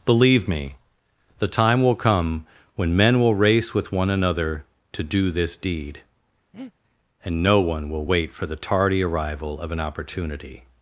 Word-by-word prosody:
Believe 125 -2 +5
me, 70 -6 -5 0.6
the - - -1
time 115 +3 +3
will 125 -1 +4
come 85 -9 0 0.3
when 85 0 -1
men 115 +6 +6
will 115 -2 +4
race 105 +3 +3
with 105 - -2
one 95 0 0
another 85 -5 -1 0.3
to - - -5
do 95 +4 0
this 85 0 -2
deed, 80 -6 -7 1.2
and 85 0 -3
no 100 +1 +5
one 80 -4 -3
will 75 -1 -6
wait 85 -2 0
for - - -7
the 80 - -8
tardy 95 +3 +1
arrival 75 -3 -4
of 85 -1 -8
an 85 - -5
opportunity. 75 -3 -8
90 Hz, 160 wpm, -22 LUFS, 80-100 Hz, 1.2 s, men